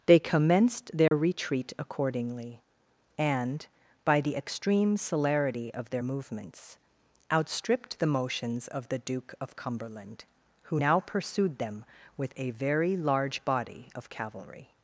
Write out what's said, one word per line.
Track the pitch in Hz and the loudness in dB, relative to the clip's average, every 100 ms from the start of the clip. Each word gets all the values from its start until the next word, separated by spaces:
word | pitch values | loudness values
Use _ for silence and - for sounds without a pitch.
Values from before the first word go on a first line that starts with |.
| - | 10
They | 170 | 8
commenced | - 160 156 180 240 - - | 8 4 6 6 6 2 -8
their | 156 156 | 2 4
retreat | 151 165 180 - 131 - - | 6 2 0 -2 -2 -4 -10
accordingly, | 147 - 135 127 120 120 117 120 _ _ _ _ _ - | -8 -2 -2 -2 -4 -6 -12 -16 _ _ _ _ _ -2
and, | 151 135 123 147 - _ _ _ | 0 2 -2 -4 -10 _ _ _
by | - 151 | 2 2
the | 147 | 2
extreme | 143 - - 196 202 208 208 | -4 -8 -6 0 2 2 0
celerity | - 156 143 147 139 120 117 | -2 0 2 2 0 -2 -8
of | 117 117 | -8 -6
their | 123 | -4
movements, | 123 135 135 110 101 - - - _ _ _ _ _ | -4 -6 -6 -10 -12 -18 -20 -20 _ _ _ _ _
outstripped | 160 156 - - 247 - - | 0 0 -6 -2 -2 -2 -2
the | 160 | 0
motions | 139 127 - 240 120 - | 2 -2 -4 -4 -4 -6
of | 139 120 | -10 -6
the | 131 | -6
Duke | - 131 - - | -4 -6 -6 -12
of | 131 - | -12 -8
Cumberland, | 131 117 113 107 98 110 - _ _ _ | -6 -6 -8 -12 -14 -18 -20 _ _ _
who | - | -4
now | 156 143 170 | 0 2 2
pursued | - 202 - - 196 131 | 0 -6 -2 0 0 -2
them | 113 107 113 - - - | -8 -8 -14 -20 -18 -8
with | 135 - | -8 -4
a | 131 | -8
very | 113 135 151 170 190 | -4 -2 0 0 0
large | 151 135 139 - | 0 0 0 -4
body | - 131 113 143 123 | -2 -2 -2 -12 -14
of | - - | -16 -14
cavalry. | - 110 110 - - 135 _ | -10 -10 -10 -16 -18 -20 _